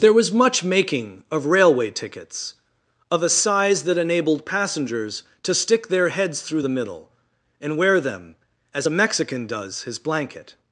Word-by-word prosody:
There 215 +1 +8
was 230 -2 +4
much 255 +3 +4
making 145 - -1
of 155 -2 -3
railway 150 - +5
tickets, - - -9 0.6
of 175 -1 +1
a 170 - +1
size 200 +3 +4
that 175 +1 0
enabled 165 -3 0
passengers 135 - -3 0.2
to 185 - 0
stick 220 +6 +2
their 180 -2 +2
heads 180 -5 -2
through 155 -1 -3
the 135 -2 -2
middle 120 -5 -7 0.5
and 150 +1 -5
wear 190 +1 +4
them 90 - -8 0.4
as 140 +3 -2
a 160 - +1
Mexican 160 - 0
does 100 -3 -7
his 115 - -7
blanket. 155 -2 -6
165 Hz, 160 wpm, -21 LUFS, 135-190 Hz, 0.6 s, There